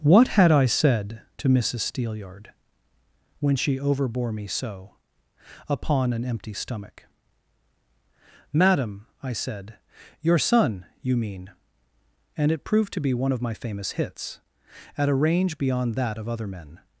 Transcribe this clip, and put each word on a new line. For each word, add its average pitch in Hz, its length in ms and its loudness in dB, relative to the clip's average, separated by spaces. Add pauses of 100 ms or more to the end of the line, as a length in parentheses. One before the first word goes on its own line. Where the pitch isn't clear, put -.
What 190 260 8
had 175 220 6
I 143 140 6
said 113 560 0 (160)
to - 120 0
Missus 123 340 2
Steelyard, 104 640 -8 (920)
when 143 160 2
she 135 220 0
overbore 127 560 -2
me 107 140 -6
so, 98 480 -8 (760)
upon 135 420 0
an 117 140 -4
empty 113 280 -8
stomach? - 500 -10 (1500)
"Madam," 143 540 2 (160)
I 131 120 -6
said, 107 420 -8 (440)
"your 165 200 2
son, 127 480 2 (160)
you 127 120 0
mean!" 98 360 -4 (840)
And 151 160 0
it 160 120 -4
proved 214 300 0
to 156 80 -4
be 135 120 0
one 131 180 0
of 120 120 -2
my 117 100 -2
famous 104 380 -6
hits, - 480 -6 (580)
at 143 120 0
a 143 40 2
range 160 460 0
beyond 127 360 0
that 117 220 -4
of 110 100 -8
other 113 200 -4
men. 85 320 -12 (220)